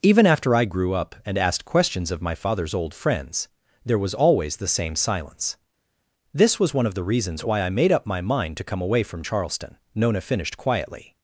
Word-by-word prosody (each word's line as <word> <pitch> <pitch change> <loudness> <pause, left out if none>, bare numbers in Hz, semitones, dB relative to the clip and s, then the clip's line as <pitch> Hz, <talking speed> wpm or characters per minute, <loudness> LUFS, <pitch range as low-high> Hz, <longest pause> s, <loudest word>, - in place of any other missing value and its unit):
Even 210 +3 +8
after 145 -8 +5
I 120 0 +4
grew 95 -2 -2
up 90 -3 -4
and 100 -1 -2
asked 90 -2 +1
questions 165 - +1
of 90 -2 -6
my 85 -1 -2
father's 85 -3 -3
old 85 -5 -3
friends - - -2 0.4
there 115 -3 +2
was 100 0 -2
always 135 - +3
the - - -7
same 80 -2 0
silence. - - -1 0.7
This 220 +3 +5
was 190 -5 +3
one 130 -4 +1
of 105 - -3
the 95 - -4
reasons 95 -5 -2
why 110 -2 0
I 90 -2 -1
made 165 - +3
up - - +2
my 95 -3 -3
mind 90 - -2
to - - -7
come 95 - -6
away 115 +6 +1
from 85 -5 -10
Charleston," 75 - -4 0.2
Nona 110 -3 +1
finished - - -4
quietly. - - -4
100 Hz, 210 wpm, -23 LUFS, 90-125 Hz, 0.7 s, Even